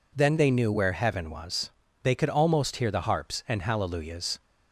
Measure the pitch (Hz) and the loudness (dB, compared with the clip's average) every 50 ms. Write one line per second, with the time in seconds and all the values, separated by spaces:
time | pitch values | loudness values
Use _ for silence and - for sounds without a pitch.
0 | _ _ _ 139 143 143 156 160 151 139 127 123 120 107 104 104 98 95 90 - | _ _ _ 2 2 2 4 4 4 4 4 4 2 2 2 2 2 0 0 0
1 | 123 113 101 98 82 80 76 - 78 90 - - - - _ _ _ _ _ _ | 0 0 0 -2 -6 -6 -10 -12 -10 -8 -6 -6 -6 -8 _ _ _ _ _ _
2 | - 131 127 - 156 139 - 147 156 170 160 151 131 - - - 123 107 95 95 | 0 0 2 2 0 0 2 2 4 4 4 2 0 -2 -2 -2 -2 0 0 0
3 | 82 110 101 80 - _ - - - - 120 104 85 120 113 107 98 90 87 85 | 0 0 -2 -2 -2 _ -10 -10 -6 -4 -4 -4 -2 -2 -2 -2 -2 -2 -4 -6
4 | 78 80 82 85 - - - - _ _ _ _ _ _ | -8 -8 -10 -8 -8 -8 -8 -8 _ _ _ _ _ _